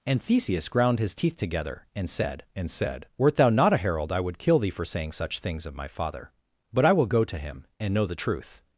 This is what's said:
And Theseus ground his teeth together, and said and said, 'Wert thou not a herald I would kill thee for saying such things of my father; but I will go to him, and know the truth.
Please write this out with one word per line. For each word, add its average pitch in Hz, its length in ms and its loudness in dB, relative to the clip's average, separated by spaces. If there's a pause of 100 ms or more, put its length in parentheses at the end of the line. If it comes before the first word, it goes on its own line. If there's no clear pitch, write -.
And 131 160 0
Theseus 147 460 2
ground 120 320 2
his 107 140 0
teeth 165 220 -2
together, 80 600 -6
and 92 140 -2
said 69 340 -2 (120)
and 87 140 -4
said, 67 360 -4 (120)
'Wert 147 180 4
thou 131 140 6
not 139 220 4
a 185 40 2
herald 80 360 -2
I 90 80 0
would 90 180 -4
kill 165 200 4
thee 101 120 2
for 87 140 -6
saying 78 280 -4
such - 260 -4
things 82 280 -6
of 71 80 -10
my 69 140 -8
father; 76 440 -8 (400)
but 127 120 4
I 165 80 6
will 160 140 4
go 113 180 2
to - 140 -6
him, 71 280 -10 (120)
and 104 140 -2
know 104 140 2
the 85 100 -6
truth. - 460 -6 (160)